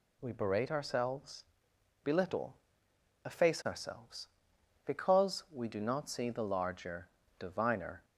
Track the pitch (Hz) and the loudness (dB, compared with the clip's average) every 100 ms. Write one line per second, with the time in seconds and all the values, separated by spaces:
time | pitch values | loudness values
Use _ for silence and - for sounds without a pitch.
0 | _ _ 127 113 101 98 131 151 143 127 | _ _ -10 -2 2 2 2 -4 -2 0
1 | 123 139 - - _ _ _ _ _ _ | 0 -4 -10 -20 _ _ _ _ _ _
2 | - 160 180 90 64 - _ _ _ _ | 0 2 2 -2 -6 -12 _ _ _ _
3 | _ _ - - 170 151 - 87 - 95 | _ _ -14 4 4 4 -4 -4 -10 -10
4 | - - - _ _ _ _ _ - 139 | -14 -14 -16 _ _ _ _ _ -6 -2
5 | - 190 196 180 - 143 113 104 107 135 | 6 6 6 0 -10 -6 -4 -2 0 -2
6 | 160 - 120 113 104 95 90 90 90 87 | -4 -4 -2 -2 0 0 0 -4 -10 -10
7 | 90 _ _ _ 92 92 113 107 80 87 | -12 _ _ _ -8 0 2 2 -2 -10
8 | _ | _